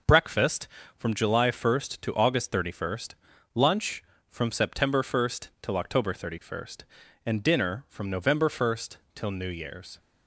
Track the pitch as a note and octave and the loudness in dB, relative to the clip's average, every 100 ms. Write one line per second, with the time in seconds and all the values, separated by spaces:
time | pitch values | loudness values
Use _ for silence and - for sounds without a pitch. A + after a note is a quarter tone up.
0 | - D#3 - - C#3 - - - - _ | 8 6 6 0 0 0 -12 -18 -20 _
1 | A#2 G#2 G#2+ A2+ B2 - A#2 C3 - - | -2 0 2 4 2 2 0 0 -2 -8
2 | - - A#2+ B2+ - F#2+ F2 - E2+ G#2+ | -4 2 2 2 0 -2 -2 -4 -4 -4
3 | - - _ _ _ A#2 C#3+ G3+ - - | -10 -16 _ _ _ 2 4 2 -4 -10
4 | _ _ _ - A#2 - G#2 - C#3 C#3 | _ _ _ -4 -4 0 -2 2 2 2
5 | - C3 A#2+ - - _ - F#2+ - C3+ | 0 0 -2 -4 -14 _ -4 -4 0 0
6 | G2+ F2 E2+ E2 - E2+ - - - - | 0 -4 -8 -10 -10 -12 -12 -18 -20 -20
7 | - _ - A2 B2 D#3+ F2+ F#2 - - | -20 _ -2 0 2 2 0 -2 -10 -8
8 | G2 F#2 C3+ D3+ D#3 - A#2 A2+ - - | -4 0 0 2 0 0 -2 -2 -8 -16
9 | _ - G#2 F#2+ F#2 E2 D2 F2 - - | _ -6 -6 -4 -6 -6 -10 -12 -16 -20
10 | _ _ | _ _